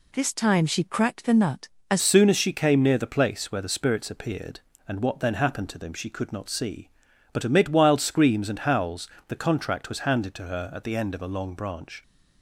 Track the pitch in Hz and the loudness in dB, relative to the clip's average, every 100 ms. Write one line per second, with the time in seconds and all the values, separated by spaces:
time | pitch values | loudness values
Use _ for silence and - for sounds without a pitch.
0 | _ - 277 - 226 185 160 - 170 - | _ -4 -4 0 4 4 4 0 -2 0
1 | 220 - - 226 185 160 - - _ 185 | 0 0 2 4 4 -2 -12 -20 _ 0
2 | - 190 202 185 196 - 151 143 135 127 | 6 6 8 4 0 0 4 4 4 2
3 | 113 - 120 95 - 101 95 - 135 110 | 0 0 0 0 -8 -6 -6 -2 0 -2
4 | - - - 92 - - _ _ - 101 | -4 -10 -8 -8 -10 -14 _ _ -10 -4
5 | 123 - 123 101 139 - 95 - 85 82 | -4 -2 -4 0 -2 -2 -10 -10 -12 -10
6 | 110 - - 101 - - 117 87 - _ | -12 -8 -8 -8 -8 -8 -8 -8 -18 _
7 | _ _ _ 120 117 160 180 160 151 143 | _ _ _ -6 2 2 4 4 6 4
8 | - - 147 107 101 101 147 127 87 87 | 0 4 4 4 -4 -4 -2 0 -2 -8
9 | - - _ 120 170 156 - 92 - - | -14 -20 _ -4 -2 -2 -2 -6 -6 -6
10 | 143 127 95 - 90 90 87 90 110 110 | -2 -2 -2 -8 -8 -6 -6 -10 -6 -4
11 | 104 90 90 95 95 87 104 82 82 - | -4 -6 -6 -6 -6 -8 -8 -8 -14 -18
12 | _ _ _ _ | _ _ _ _